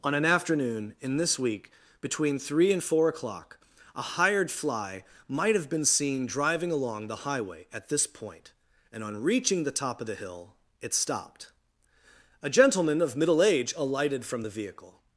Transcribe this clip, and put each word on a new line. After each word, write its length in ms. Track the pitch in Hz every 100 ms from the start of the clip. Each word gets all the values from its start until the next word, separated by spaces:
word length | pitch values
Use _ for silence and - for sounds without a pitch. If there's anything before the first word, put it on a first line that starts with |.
On 120 | 143
an 100 | 143
afternoon 680 | 160 175 - 156 127 110 107 -
in 180 | 131 139
this 200 | 165 -
week 320 | 123 101 - _ _ _
between 380 | 139 - 151 139
three 340 | - 147 190
and 100 | 185
four 280 | - 160 160
o'clock 480 | 160 117 92 - - _ _ -
a 80 | -
hired 480 | 127 - 180 202 170
fly 540 | - 151 113 101 95 - - -
might 280 | 139 202 214
have 120 | 143
been 160 | 160
seen 420 | 147 - 143 135 123
driving 460 | 127 147 165 175
along 360 | 151 123 107 107
the 160 | 107
highway 420 | 139 139 98 82 87
at 200 | 113 -
this 180 | 147 -
point, 460 | - 107 82 - _ _ _ _
and 100 | 113
on 180 | 107 107
reaching 420 | 143 247 254 185
the 140 | 143 -
top 220 | 135 117
of 80 | 110
the 80 | 98
hill 380 | 98 87 92 _ _ _
it 140 | 120
stopped. 580 | - - 117 - - - _ _ _ _ _ _ - _ _
A 60 | 147
gentleman 540 | 135 269 196 160 151
of 160 | 160 127
middle 260 | 160 160
age 300 | 208 156 120 170
alighted 480 | 139 135 147 139
from 200 | 113 123
the 80 | 110
vehicle. 520 | 104 101 - 90 _ _